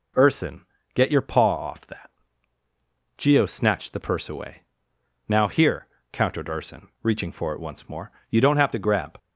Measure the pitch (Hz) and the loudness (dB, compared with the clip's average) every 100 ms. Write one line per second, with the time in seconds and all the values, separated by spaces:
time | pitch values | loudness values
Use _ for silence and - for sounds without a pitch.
0 | _ - 139 - 87 73 _ _ _ - | _ 4 4 4 -8 -10 _ _ _ 0
1 | 135 143 127 131 110 80 76 - - - | 2 2 2 2 4 2 -6 -10 -18 -20
2 | - _ _ _ _ _ _ _ _ _ | -20 _ _ _ _ _ _ _ _ _
3 | _ _ 143 143 98 - 113 95 - - | _ _ 2 4 2 0 -2 -2 -6 -8
4 | - 87 - 73 73 - _ _ _ _ | -4 -4 -4 -10 -10 -16 _ _ _ _
5 | _ _ - 107 104 - 160 82 - _ | _ _ 0 0 2 2 2 0 -10 _
6 | _ - 98 - 76 80 - 65 - _ | _ -2 -2 -2 -6 -6 -8 -16 -20 _
7 | 113 110 87 - 80 76 80 73 - 80 | -2 -2 -4 -6 -6 -6 -8 -12 -12 -10
8 | - _ _ 113 135 147 143 113 104 101 | -12 _ _ 2 2 2 0 0 0 -2
9 | 71 - _ | -4 -16 _